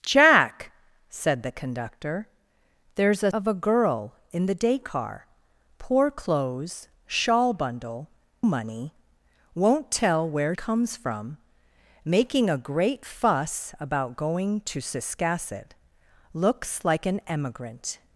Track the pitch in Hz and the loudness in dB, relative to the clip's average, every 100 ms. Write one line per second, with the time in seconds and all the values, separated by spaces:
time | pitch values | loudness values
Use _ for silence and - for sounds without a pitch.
0 | - 269 311 240 123 - - _ _ _ | 4 8 8 8 4 -2 -20 _ _ _
1 | _ - 160 131 127 - 131 123 117 _ | _ -4 0 0 -4 -8 -8 -6 -8 _
2 | 151 175 220 _ _ _ _ _ _ - | -6 -6 -8 _ _ _ _ _ _ 2
3 | 202 208 202 214 202 190 202 233 214 117 | 2 4 2 2 -2 0 2 4 4 0
4 | 104 _ _ 175 185 190 233 262 - 143 | -6 _ _ -2 0 2 2 0 -2 -6
5 | 107 104 - _ _ _ _ _ - 254 | -6 -10 -18 _ _ _ _ _ 0 2
6 | 285 285 - 151 131 127 165 - - _ | 2 -2 -2 0 0 -6 -10 -12 -18 _
7 | _ - - 233 247 202 135 120 120 117 | _ -4 2 2 2 0 -4 -4 -10 -10
8 | 151 _ _ _ 233 135 110 113 143 _ | -12 _ _ _ 0 0 -4 -8 -10 _
9 | _ _ _ _ _ 170 202 294 285 - | _ _ _ _ _ 2 2 2 0 0
10 | 208 160 165 147 147 180 - 226 240 - | 2 2 0 0 -2 -2 -2 0 -2 -4
11 | - 107 110 151 _ _ _ _ _ _ | -6 -6 -8 -14 _ _ _ _ _ _
12 | 156 180 247 277 214 139 120 143 202 277 | 2 2 4 2 2 0 -2 0 0 -2
13 | - - 233 143 156 - - - 143 143 | -12 -2 0 2 -2 -8 -12 -12 -4 -4
14 | 127 123 151 175 196 208 - 139 - 135 | -4 -4 -4 -2 -2 -4 -6 -8 -6 -8
15 | - - 170 170 - 104 - - _ _ | -8 -4 -2 -2 -6 -12 -14 -20 _ _
16 | _ _ _ 160 190 254 - - 175 160 | _ _ _ 0 0 0 -8 -4 0 0
17 | 190 196 - 156 139 - 120 120 - - | 0 -4 -4 -4 -4 -8 -14 -10 -12 -12
18 | _ | _